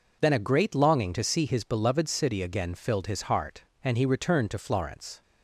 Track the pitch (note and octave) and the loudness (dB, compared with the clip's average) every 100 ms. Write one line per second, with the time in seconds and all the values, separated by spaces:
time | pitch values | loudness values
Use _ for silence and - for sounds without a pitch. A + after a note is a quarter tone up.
0 | _ _ D#3 C3+ G2+ C3+ G#3+ C#3 C#3+ D3+ | _ _ 2 2 2 2 2 4 4 4
1 | F#2 F2+ A2 E3+ D3 B2+ - A2+ A2+ C3+ | 0 -2 -2 -2 0 -2 -2 0 2 0
2 | D#3 - C#3+ G2+ F2+ G2+ F2 F2 - G2+ | -2 -2 0 0 -2 -4 -4 -6 -2 -2
3 | F#2 G2+ - G#2 D2+ - _ _ C3+ A#2+ | -2 -6 0 -2 -2 -12 _ _ -2 0
4 | C3 C3 - E3+ G#2+ A2 - G#2 D2+ - | 2 0 2 0 0 -4 -2 -2 -2 -10
5 | - - _ _ | -16 -18 _ _